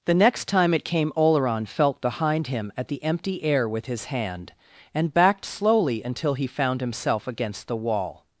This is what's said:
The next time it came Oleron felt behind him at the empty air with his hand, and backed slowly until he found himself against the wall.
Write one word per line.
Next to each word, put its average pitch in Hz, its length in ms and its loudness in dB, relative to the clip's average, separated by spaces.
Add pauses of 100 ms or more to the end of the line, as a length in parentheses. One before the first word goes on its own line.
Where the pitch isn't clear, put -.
The 175 80 2
next 196 340 4
time 180 260 4
it 160 100 0
came 156 320 0
Oleron 131 520 2
felt 143 340 0
behind 156 460 -2
him 110 280 -4
at 127 120 -6
the 143 160 -8
empty 175 400 -4
air 139 260 0
with 110 160 -4
his 120 200 -6
hand, 92 480 -6 (400)
and 156 200 -2
backed 185 320 4
slowly 196 580 2
until 131 300 -2
he 131 140 -2
found 127 340 -2
himself 120 460 -4
against 117 400 -6
the 120 80 -4
wall. 104 500 -4 (160)